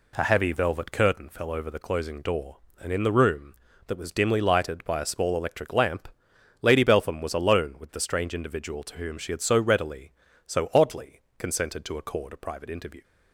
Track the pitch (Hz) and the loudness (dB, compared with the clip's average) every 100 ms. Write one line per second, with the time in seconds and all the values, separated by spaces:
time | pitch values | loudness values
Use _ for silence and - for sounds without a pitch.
0 | _ - 85 107 92 82 87 82 - - | _ -4 2 2 2 0 0 0 -6 2
1 | 104 - 73 - 82 80 78 76 - 90 | 2 2 -10 -10 -6 -6 -6 -10 -4 -4
2 | 78 73 80 82 69 - - _ 87 92 | -4 -8 -4 -4 -6 -18 -20 _ -6 0
3 | 110 110 120 73 71 - _ _ - 95 | 2 4 4 2 -12 -20 _ _ -10 -10
4 | 85 - 104 110 101 90 87 82 - 78 | -4 0 2 2 4 4 2 -6 -4 -4
5 | 76 - 90 87 82 - - 120 113 87 | -4 -2 -2 0 -4 -8 -2 0 0 -2
6 | - _ _ _ _ _ 117 131 123 104 | -12 _ _ _ _ _ 4 6 8 6
7 | - 80 80 85 92 104 76 67 76 - | 4 -6 -4 0 4 4 2 -10 -14 -8
8 | - 87 85 87 80 78 80 73 73 - | -4 -4 -4 -6 -6 -8 -8 -10 -10 -10
9 | 85 78 - 82 - 117 113 104 78 69 | -10 -8 -8 -6 2 2 4 2 0 -10
10 | 67 _ _ _ - - 82 147 151 - | -18 _ _ _ -4 -2 4 6 4 2
11 | - _ _ _ 92 - 80 80 - 78 | -14 _ _ _ -6 -2 -4 -6 -8 -8
12 | - 80 67 67 - 71 73 82 82 76 | -6 -8 -8 -10 -10 -10 -10 -10 -12 -16
13 | _ _ _ | _ _ _